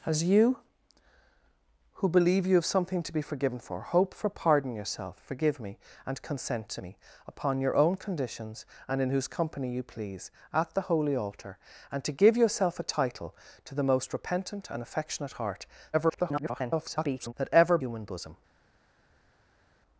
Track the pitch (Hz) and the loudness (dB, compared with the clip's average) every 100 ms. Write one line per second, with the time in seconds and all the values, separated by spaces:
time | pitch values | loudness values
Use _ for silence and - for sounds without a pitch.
0 | - 156 170 202 233 254 _ _ _ _ | -2 0 4 6 6 2 _ _ _ _
1 | _ _ _ _ _ _ _ _ _ - | _ _ _ _ _ _ _ _ _ -2
2 | 190 175 175 190 185 180 - 190 175 180 | 2 4 6 4 4 2 4 0 0 -4
3 | - 160 - 135 135 120 - 90 - 175 | -2 -4 -4 -2 -2 -2 -6 -8 2 2
4 | 190 - 208 - 165 147 139 110 101 - | 2 -2 -6 0 4 4 2 -6 -6 -6
5 | 95 - - 131 151 135 104 101 - - | -8 -10 -12 0 0 0 -10 -10 -18 -12
6 | - - - 139 - 117 107 - 90 - | -8 -8 -6 -6 -4 -4 -4 -10 -10 -14
7 | - - - - 143 135 135 - 160 185 | -20 -20 -18 -4 -2 0 2 4 4 2
8 | - 165 127 - 110 110 - - - 135 | -4 -4 -4 -4 -10 -10 -16 -18 -4 0
9 | 131 135 - - 160 - 127 123 - - | 2 0 -2 -2 -2 -2 -4 -4 -6 -8
10 | 101 95 - - - 156 170 - 180 165 | -8 -8 -12 -20 -4 -2 0 -2 0 0
11 | 147 135 104 - 101 95 - - - 139 | 2 0 -2 -6 -14 -14 -20 -20 -8 -6
12 | - 139 208 233 226 - 180 - - - | -6 6 6 6 2 2 0 0 -4 0
13 | 127 - 82 _ - - - 135 135 131 | 0 -2 -12 _ -20 -20 -8 -2 2 2
14 | - 147 - 185 190 202 - 123 120 - | 2 -8 -2 -4 -4 -10 -8 -10 -6 -6
15 | 151 - 139 - 110 95 - - - 156 | -6 -8 -8 -4 -6 -6 -14 -20 -4 0
16 | 160 - 170 143 151 127 123 160 - - | 0 0 -4 -2 -4 -6 -2 -2 -2 -4
17 | 151 131 - - 135 160 165 170 127 113 | -2 -4 -8 -6 4 6 6 4 2 -6
18 | 104 92 80 78 _ _ _ _ _ _ | -6 -8 -8 -16 _ _ _ _ _ _
19 | _ _ _ _ _ _ _ _ _ | _ _ _ _ _ _ _ _ _